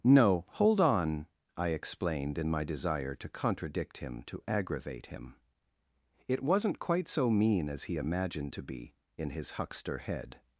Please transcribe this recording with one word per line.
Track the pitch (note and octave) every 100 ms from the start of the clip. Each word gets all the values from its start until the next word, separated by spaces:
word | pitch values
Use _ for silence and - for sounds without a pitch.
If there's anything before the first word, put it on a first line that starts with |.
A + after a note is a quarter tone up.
"No; | B2 C#3 A2 F2+ -
hold | - G#3 G#3
on," | E3 G#2 D#2+ D#2 D2+ _ _
I | - E2+
explained | D#2+ - - F2 D2+ C#2+ D2
in | D#2+
my | D#2
desire | D#2 D2 F2 D2+ C2+
to | C#2 F2
contradict | - B2 G2 D#2+ D2+ D#2+ -
him | C#2 A#1+
to | - - -
aggravate | G#2+ F#2 C#2+ C#2 B1 -
him. | - B1+ - _ _ _ _ _ _ _ _ -
It | B2+
wasn't | C3+ G3 G3+ -
quite | - F3 F3
so | - B2+
mean | G#2 A2 G2 D2
as | D2
he | - D#2+
imagined | C#2+ F2 F#2 D#2+ C#2+
to | -
be, | C2+ C2 A#1 _ _ -
in | D#2
his | D2 D2+
huckster | - F2 - - C2+
head. | - D2+ A#1+ - _